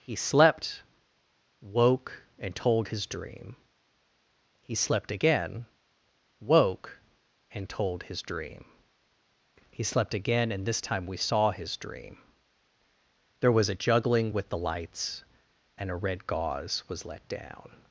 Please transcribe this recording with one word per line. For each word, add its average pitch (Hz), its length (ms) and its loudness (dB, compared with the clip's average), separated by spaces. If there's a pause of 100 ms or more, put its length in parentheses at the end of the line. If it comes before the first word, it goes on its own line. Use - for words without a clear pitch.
He 120 120 -8
slept, - 640 4 (800)
woke 120 600 2 (160)
and 98 160 -6
told 113 340 2
his 107 180 -4
dream. - 520 -10 (1040)
He - 120 -10
slept - 380 -2
again, 104 540 0 (760)
woke 107 640 2 (500)
and 98 180 -8
told 92 340 -2
his - 200 -10
dream. 80 400 -10 (1040)
He - 140 -6
slept 113 320 0
again 117 380 0
and 98 120 -4
this 110 160 -2
time 95 240 -4
we 92 120 -6
saw 107 340 2
his 87 240 -8
dream. - 440 -6 (1200)
There 127 100 6
was 110 180 6
a 101 60 -2
juggling 117 600 2
with 104 180 -2
the 87 80 -2
lights 85 680 -6 (540)
and 95 120 -4
a 90 40 -2
red 92 320 -4
gauze 80 640 -4
was - 180 -8
let - 200 -12
down. - 500 -12 (140)